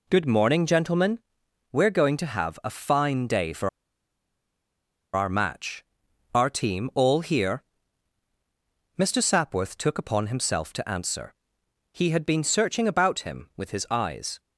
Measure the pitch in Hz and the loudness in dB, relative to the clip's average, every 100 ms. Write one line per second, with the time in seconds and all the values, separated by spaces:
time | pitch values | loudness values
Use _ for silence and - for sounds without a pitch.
0 | _ 185 143 110 110 160 165 165 165 175 | _ 0 4 4 4 4 4 2 2 2
1 | 190 226 _ _ _ _ _ 131 208 185 | 0 -2 _ _ _ _ _ 2 2 4
2 | 143 143 160 107 82 - - - - 143 | 2 2 -2 -2 -4 -4 -10 -8 0 2
3 | 143 131 120 110 82 85 98 _ _ _ | 2 0 0 0 -2 -2 -4 _ _ _
4 | _ _ _ _ _ _ _ _ _ _ | _ _ _ _ _ _ _ _ _ _
5 | _ 95 98 98 95 - - - _ _ | _ -2 0 0 -2 -4 -12 -12 _ _
6 | _ _ _ - 131 - 113 92 127 - | _ _ _ 0 0 0 -2 -2 -2 2
7 | 127 151 170 147 95 120 _ _ _ _ | 4 2 0 0 0 -4 _ _ _ _
8 | _ _ _ _ _ _ _ _ _ - | _ _ _ _ _ _ _ _ _ -2
9 | 190 254 - 180 156 95 95 - 151 - | 0 2 2 2 0 -2 -4 -2 -2 -2
10 | - 107 107 127 - 85 82 - - 92 | -2 -2 -2 -4 -2 -2 -4 -8 -6 -4
11 | 87 - 60 _ _ _ _ _ _ - | -4 -8 -10 _ _ _ _ _ _ -2
12 | 175 165 156 156 151 - 220 - 226 175 | 0 0 0 0 2 2 0 0 0 2
13 | 185 - - 67 - - 95 101 - 120 | 2 0 -8 -12 -14 -10 -6 -6 -2 -2
14 | 95 60 - - _ | -2 -4 -10 -12 _